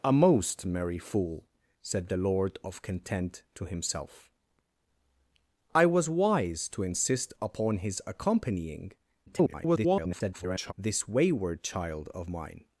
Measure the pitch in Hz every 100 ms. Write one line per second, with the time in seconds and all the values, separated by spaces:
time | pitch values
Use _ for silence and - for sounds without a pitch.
0 | 135 139 180 131 - - 92 90 87 87
1 | - 107 87 80 _ _ _ _ - 101
2 | 90 92 98 95 95 - 90 - - 92
3 | - 95 90 - _ - 90 87 - 78
4 | 67 - - _ _ _ _ _ _ _
5 | _ _ _ _ _ _ _ - 175 175
6 | 156 165 208 196 90 82 - - 92 90
7 | - 127 - - 107 - 110 104 101 98
8 | - - 196 226 - 92 80 78 90 -
9 | _ _ - - - - 160 165 110 190
10 | 90 90 101 92 90 92 - - 104 101
11 | - 113 180 135 92 85 - - 82 78
12 | 78 - 87 85 80 82 _ _